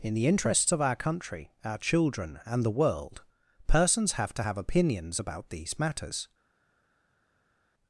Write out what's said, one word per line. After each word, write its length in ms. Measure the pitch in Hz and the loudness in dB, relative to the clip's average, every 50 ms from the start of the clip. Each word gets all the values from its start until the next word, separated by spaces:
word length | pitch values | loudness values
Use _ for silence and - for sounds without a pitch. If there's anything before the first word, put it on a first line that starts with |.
In 140 | - 110 110 | -4 -2 0
the 100 | 113 113 | 2 2
interests 460 | 147 196 202 - 220 196 - - - | 4 2 4 2 2 2 4 2 2
of 100 | 175 151 | 2 2
our 140 | 147 135 120 | 0 -2 -2
country, 560 | - - 160 160 175 - - - 80 71 - _ _ - | 0 -2 -2 -2 -2 -6 -10 -12 -12 -14 -16 _ _ -10
our 140 | 110 107 | -8 -8
children, 640 | 107 - - - 170 165 147 - - 90 80 71 - - | -6 -2 0 2 4 2 2 0 -4 -8 -8 -10 -14 -10
and 200 | 110 117 123 117 | -4 -2 0 0
the 80 | 113 | 0
world, 520 | 104 127 156 135 101 - 71 - - - - _ _ _ _ _ _ _ - | 2 2 2 2 2 -2 -10 -12 -16 -20 -20 _ _ _ _ _ _ _ 4
persons 460 | - - 156 180 175 - 226 220 - - | 6 6 6 6 4 4 2 0 -2 0
have 200 | - 107 - - | -2 -4 -4 -2
to 100 | - | -4
have 160 | 107 107 98 | -4 -2 -4
opinions 640 | 98 92 - - 175 180 160 117 92 80 82 82 - | -2 -4 2 2 4 4 4 0 -2 -6 -6 -6 -6
about 300 | 101 101 - 85 - _ | -6 -6 -8 -10 -10 _
these 300 | 92 80 80 - - - | -10 -10 -8 -10 -4 -4
matters. 500 | 151 160 147 - - - - - - _ _ _ _ _ _ _ _ _ _ _ _ _ _ _ _ _ _ _ _ _ _ _ _ _ _ _ _ _ _ _ _ | -4 -4 -4 -6 -10 -8 -8 -10 -10 _ _ _ _ _ _ _ _ _ _ _ _ _ _ _ _ _ _ _ _ _ _ _ _ _ _ _ _ _ _ _ _